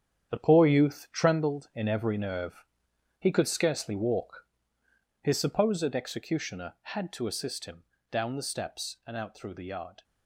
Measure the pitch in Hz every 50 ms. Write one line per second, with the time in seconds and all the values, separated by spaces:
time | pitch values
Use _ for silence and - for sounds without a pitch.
0 | _ _ _ _ _ _ 120 113 - - 156 165 165 151 143 143 147 143 - -
1 | - _ - - - 165 160 160 156 151 143 143 - _ _ 117 107 107 107 107
2 | 113 113 104 104 104 98 92 90 87 87 - - _ _ _ _ _ _ _ _
3 | _ _ _ _ - 190 - - 160 - - - - 165 143 - - - 104 98
4 | 110 123 117 98 - _ - - _ _ _ _ _ _ _ _ _ _ _ _
5 | _ _ _ _ _ 147 139 - - 147 - - 208 220 208 165 160 143 123 127
6 | - - - 113 - - 165 151 - - - 92 90 85 - _ _ - - -
7 | 190 170 - - 123 104 92 - - 131 - - - - 87 85 _ _ _ _
8 | _ _ - 113 113 120 131 139 135 - - - 98 - _ - - - - _
9 | _ - 117 113 110 101 _ - - 101 90 90 90 92 95 92 85 90 95 -
10 | _ _ _ _ _